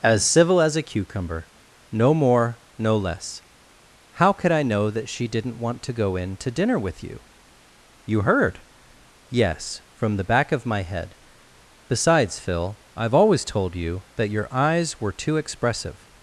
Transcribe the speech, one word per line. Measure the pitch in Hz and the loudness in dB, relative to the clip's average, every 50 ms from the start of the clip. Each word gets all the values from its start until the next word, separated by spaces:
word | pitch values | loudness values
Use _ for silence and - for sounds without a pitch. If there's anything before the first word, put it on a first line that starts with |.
| - | 4
"As | 113 113 104 - | 4 4 4 2
civil | - - 160 170 170 185 180 | 4 6 6 6 6 6 4
as | 160 156 147 | 4 2 2
a | 160 | -2
cucumber | 151 - - 110 95 - - 104 90 82 82 80 78 - _ - - _ - - - - | -6 -2 -4 -4 -4 -4 -6 -6 -6 -4 -6 -8 -8 -12 _ -20 -20 _ -20 -20 -16 -6
no | - 110 113 135 156 | 0 2 4 4 4
more | 160 143 123 123 120 117 120 117 - - _ _ | 4 4 4 4 4 2 0 -2 -8 -18 _ _
no | - 110 110 110 | -2 2 2 2
less. | 107 98 87 85 - - - - - _ _ _ _ _ _ _ _ _ _ _ _ _ _ _ | 2 2 -2 -4 -6 -10 -14 -14 -16 _ _ _ _ _ _ _ _ _ _ _ _ _ _ _
How | - 170 196 196 | 2 2 2 2
could | - - 175 | 2 0 0
I | 165 156 143 | 2 2 2
know | 123 107 101 104 107 | 2 2 2 0 0
that | 104 113 113 | -2 -4 -8
she | - - - 123 | -8 -6 -6 -6
didn't | 113 113 113 107 123 113 120 | -4 -4 -4 -4 -4 -8 -6
want | 117 117 120 107 - | -6 -6 -6 -6 -8
to | - 123 | -8 -4
go | 117 107 98 92 | -2 -2 0 0
in | 90 90 95 95 | -2 -4 -6 -8
to | - - 131 | -6 -8 -6
dinner | 117 147 190 240 254 175 | -2 -2 -2 0 0 -2
with | 104 90 - - - | -2 -4 -8 -8 -14
you?" | 90 - - - _ _ _ _ _ _ _ _ _ _ _ _ _ _ _ _ | -14 -14 -16 -18 _ _ _ _ _ _ _ _ _ _ _ _ _ _ _ _
"You | - 110 107 | -2 0 0
heard?" | 98 139 208 277 208 101 - - - _ _ _ _ _ - - - - _ _ _ - | 2 2 2 2 2 0 -2 -6 -20 _ _ _ _ _ -20 -20 -20 -20 _ _ _ -4
"Yes, | 120 120 110 87 78 - - - - - - _ _ | 0 2 2 2 0 -4 -8 -14 -14 -14 -18 _ _
from | - 120 110 104 | -4 -2 -2 -2
the | 98 92 | -2 0
back | - 113 127 147 - | 2 2 2 2 0
of | 160 131 - | -2 -4 -2
my | 123 107 101 92 | -4 -4 -4 -4
head. | 82 101 87 85 92 - _ _ - - _ _ _ _ _ _ _ _ _ _ _ | -6 -6 -8 -8 -10 -14 _ _ -20 -20 _ _ _ _ _ _ _ _ _ _ _
Besides, | 127 - - 165 165 160 120 90 - - | -4 0 2 4 4 4 4 0 -2 -8
Phil, | - - 87 85 85 92 104 - - _ _ | -4 -4 -2 -2 -2 -4 -6 -12 -18 _ _
I've | - 113 113 117 | -4 -2 2 4
always | 156 208 220 185 123 - | 4 6 6 4 2 0
told | - - 104 95 90 87 | -2 -2 -2 -2 -2 -4
you | 90 85 82 87 92 - - _ | -4 -4 -4 -4 -6 -10 -10 _
that | - 113 104 | -4 -2 -2
your | 104 107 104 - | -2 -4 -4 -2
eyes | 127 127 139 156 165 175 170 156 - - | -2 0 0 2 2 0 -2 -4 -6 -4
were | - - - | -4 -4 -4
too | - - 156 156 | -4 -4 -2 -2
expressive." | 156 151 - - - - 120 110 - - 82 87 - - - - - | -2 -4 -6 -8 -2 -2 -2 -2 -2 -8 -10 -12 -14 -20 -20 -20 -20